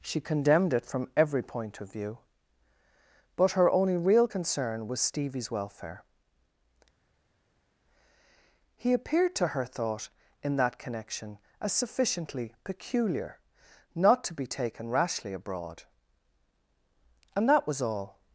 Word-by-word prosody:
She 155 - -3
condemned 150 +2 +4
it 120 0 +1
from 130 +1 -5
every 150 -5 +4
point 110 -4 -8
of 100 -2 -11
view. 105 +2 -7 1.2
But 185 0 +5
her 185 -2 +6
only 185 0 +3
real 200 +7 +6
concern 135 - -2
was 125 -1 -3
Stevie's 135 -3 -1
welfare. 100 -2 -7 2.7
He 245 +2 0
appeared 330 +9 +2
to 175 -3 +2
her 130 -5 -3
thought 115 -3 -4 0.3
in 145 -1 -1
that 125 -2 +1
connection 110 -2 -8 0.2
as 210 -2 -1
sufficiently 170 - -1
"peculiar" 235 - -3 0.5
not 205 +9 +6
to 170 - -3
be 135 -4 -5
taken 115 -2 -5
rashly 120 - 0
abroad. 90 -3 -8 1.5
And 205 +3 +2
that 290 +1 +6
was 145 -3 -2
all. 100 -4 -4
140 Hz, 120 wpm, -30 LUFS, 115-185 Hz, 2.7 s, her